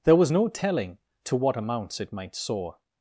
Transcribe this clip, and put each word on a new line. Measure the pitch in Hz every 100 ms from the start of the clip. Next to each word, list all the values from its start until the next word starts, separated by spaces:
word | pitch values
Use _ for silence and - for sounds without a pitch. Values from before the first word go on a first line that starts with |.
There | -
was | 165 160
no | 170 220
telling | - 196 170 92 87 _ _
to | -
what | 127 135 127
amounts | 110 120 101 -
it | 98
might | 101 95
soar. | - - 107 87 - _ _